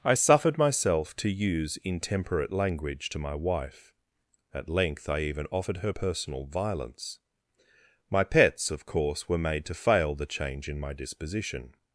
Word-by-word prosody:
I 125 - +5
suffered 150 +4 +7
myself 145 - +3
to 105 - -1
use 90 -6 -1
intemperate 95 +2 -2
language 80 -8 -2
to - - -6
my 70 -1 -5
wife. 80 -1 -4 0.6
At - - -8
length, 85 -5 0
I 75 +1 0
even 75 -1 -3
offered 95 -1 -2
her 105 +2 -2
personal 90 -9 -3
violence. 95 +9 -5 0.9
My - - +4
pets, - - +6
of - - -7
course, 75 0 -2
were 85 - +1
made 80 -2 -1
to - - -6
fail 75 -1 +4
the 75 0 -6
change 70 -1 -5
in 75 -1 -6
my 70 -1 -6
disposition. 75 - -7
80 Hz, 155 wpm, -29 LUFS, 75-95 Hz, 0.9 s, suffered